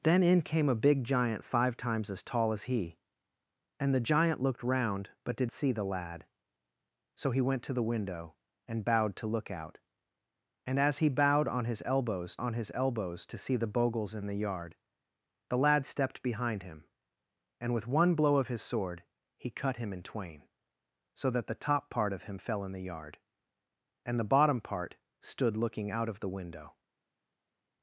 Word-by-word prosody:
Then 175 +4 +6
in 180 0 +7
came 155 -1 +1
a 130 - +4
big 135 +4 +5
giant 120 -3 +1
five 125 0 +2
times 110 -4 -2
as 100 - -5
tall 115 -2 +1
as 105 -1 -3
he, 100 -11 -2 0.8
and 140 0 +2
the 130 - +4
giant 155 +5 +3
looked 130 -2 0
round 115 -6 0
but 120 - -3
did 125 -3 0
see 140 0 +1
the 110 -4 -2
lad, 90 -4 -5 0.9
so 135 - -1
he 130 - +1
went 130 -1 +1
to - - -3
the 125 -2 +1
window 95 -8 -3 0.3
and 115 -2 -4
bowed 110 -4 +3
to 110 - -5
look 110 0 -2
out; 80 -5 -8 0.9
and 130 +2 +1
as 145 0 +4
he 155 - +4
bowed 145 +1 +4
on 125 0 -1
his 115 -2 -2
elbows 110 -10 -1
on 120 +1 -3
his 115 -2 -4
elbows 110 -9 -2
to - - -9
see 130 - 0
the 115 -1 -1
bogles 115 -2 0
in 105 -2 -6
the 100 0 -4
yard, 95 -5 -4 0.7
the 125 - 0
lad 150 0 +5
stepped 135 -3 -2
behind 120 -5 -2
him, 80 -5 -15 0.7
and 120 0 -2
with 115 -2 -1
one 165 +7 +5
blow 145 -2 +5
of 135 -2 +1
his 120 -3 -3
sword 90 -6 -3 0.3
he - - -7
cut 135 -1 -2
him 115 -4 -5
in 90 -2 -8
twain, 85 -7 -10 0.7
so 130 - 0
that 125 -2 -1
the - - -3
top 145 -1 0
part 105 -4 0
of 95 - -6
him 100 -3 -9
fell 105 -4 -3
in 95 - -7
the 95 -1 -7
yard, 80 -5 -10 0.8
and 120 0 -1
the 115 - +1
bottom 135 +3 +5
part 90 -5 -6 0.2
stood 115 -2 -1
looking 110 -2 -2
out 115 0 -1
of 105 -3 -6
the 100 - -4
window. 90 -2 -9
115 Hz, 190 wpm, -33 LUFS, 100-130 Hz, 0.9 s, in